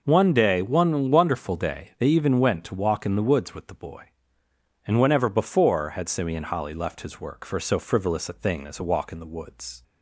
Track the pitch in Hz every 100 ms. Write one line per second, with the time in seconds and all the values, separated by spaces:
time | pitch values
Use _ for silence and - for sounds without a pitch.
0 | - 165 196 127 107 92 98 151 175 151
1 | 131 151 175 127 - 87 85 71 - _
2 | 123 160 147 127 127 85 - 95 104 104
3 | 104 98 110 139 87 - - - 80 -
4 | - _ _ _ _ _ _ _ - 113
5 | 135 147 120 98 - 190 156 85 76 92
6 | 87 - 85 80 78 85 76 80 85 -
7 | - - 78 - - 95 - 92 - 113
8 | 90 80 - - 104 80 71 - 85 85
9 | - 82 80 82 76 - - - _ _